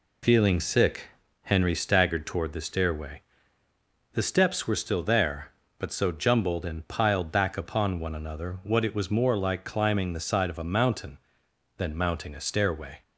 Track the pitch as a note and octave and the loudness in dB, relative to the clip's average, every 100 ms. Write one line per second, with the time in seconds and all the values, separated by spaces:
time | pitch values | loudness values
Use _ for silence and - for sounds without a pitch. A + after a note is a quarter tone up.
0 | _ _ - A#2 G#2 F2 - B2+ G2+ - | _ _ 4 6 6 4 2 4 4 2
1 | - _ _ _ - F#2+ F2+ E2 - G2 | -18 _ _ _ 0 2 2 0 2 4
2 | F2+ E2 D#2 F2+ D#2+ D2 - F#2+ F2+ D2+ | 4 0 -4 -4 -2 -4 -6 0 0 -2
3 | D2 C#2 _ _ _ _ _ _ _ _ | -8 -12 _ _ _ _ _ _ _ _
4 | _ - - - F#3 - - G#2 - F#2 | _ -4 0 2 2 0 -2 -4 0 -2
5 | E2+ A2+ D#2+ D2 D2+ _ _ _ F2+ - | 2 2 2 -2 -12 _ _ _ -8 -2
6 | F#2+ D2+ A#2+ A#2+ F2+ E2+ E2+ D#2+ - - | -2 0 2 2 2 -2 -4 -8 -8 0
7 | A2 G2 E2 G2+ F#2+ - F2 A2 G2+ F2 | 2 2 0 0 0 -4 -4 -2 0 -2
8 | E2 D#2 D#2 D#2 F2+ F#2 F#2+ A2+ A2 G2+ | -4 -6 -8 -6 -6 -8 0 0 2 -2
9 | F#2 G#2 B2+ G#2+ F#2+ F#2 - G#2+ G#2+ G#2 | 0 2 2 2 0 -2 -4 0 2 2
10 | F#2 E2 - G2+ F#2 E2 E2 G2 B2+ G#2+ | 0 -4 -2 0 0 -2 -2 2 2 0
11 | C#2+ D2 _ _ _ _ _ - E2+ D#2 | -8 -16 _ _ _ _ _ -6 -6 0
12 | F2+ E2 D#2 C#2+ - G#2 G2+ D#2 C#2+ C#2 | -2 -2 -6 -10 -6 0 0 -2 -10 -16
13 | _ | _